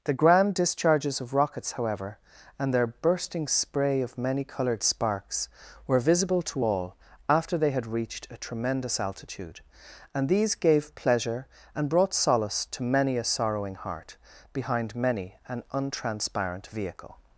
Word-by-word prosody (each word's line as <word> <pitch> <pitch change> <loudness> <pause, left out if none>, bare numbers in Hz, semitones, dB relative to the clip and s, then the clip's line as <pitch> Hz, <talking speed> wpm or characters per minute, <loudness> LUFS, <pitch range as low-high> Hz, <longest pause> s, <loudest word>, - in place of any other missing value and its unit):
The 145 - +1
grand 180 +7 +6
discharges 155 -6 +2
of 130 +1 -8
rockets, 145 +1 +1
however, 105 -4 -4 0.4
and 135 -1 -1
their 120 -1 +3
bursting 165 +6 -1
spray 140 0 +2
of 125 0 -6
many 130 +2 -1
colored 125 -5 -3
sparks, 105 -3 0 0.4
were 130 -1 +3
visible 180 +6 +3
to 135 -7 -2
all, 95 -5 -1 0.3
after 165 +3 +3
they 150 -2 +2
had 130 -3 -2
reached 115 +1 -5
a 120 - -13
tremendous 125 +1 -2
altitude, 95 0 -8 0.6
and 135 -1 0
these 210 +3 +3
gave 150 -2 +3
pleasure 120 0 0 0.3
and 150 -1 -1
brought 185 +4 +3
solace 115 - +3
to 130 - -7
many 135 0 +2
a 115 - -2
sorrowing 105 -5 0
heart - - -10 0.4
behind 120 -4 -3
many 120 -6 -2
an 125 -1 -7
untransparent 105 -8 -3
vehicle. 100 -5 -9
130 Hz, 145 wpm, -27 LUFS, 115-150 Hz, 0.6 s, grand